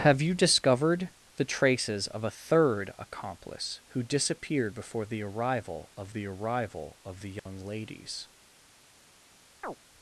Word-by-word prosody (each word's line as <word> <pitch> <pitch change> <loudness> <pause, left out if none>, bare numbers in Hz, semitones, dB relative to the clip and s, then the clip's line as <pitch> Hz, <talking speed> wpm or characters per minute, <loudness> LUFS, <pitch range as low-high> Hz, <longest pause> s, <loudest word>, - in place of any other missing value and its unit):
"Have 145 -3 +8
you 160 +5 +2
discovered 170 0 +5 0.3
the 140 - +1
traces 115 -7 +2
of 105 +2 -9
a 110 - -2
third 120 -6 +3
accomplice - - -9
who 130 - -3
disappeared 140 - 0
before 115 +2 -6
the 110 +1 -6
arrival 115 +3 -4
of 100 0 -12
the 105 -1 -7
arrival 110 +3 -5
of 95 +1 -14
the 100 -2 -10
young 95 -1 -12
ladies?" 110 +1 -9
115 Hz, 125 wpm, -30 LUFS, 100-140 Hz, 0.3 s, Have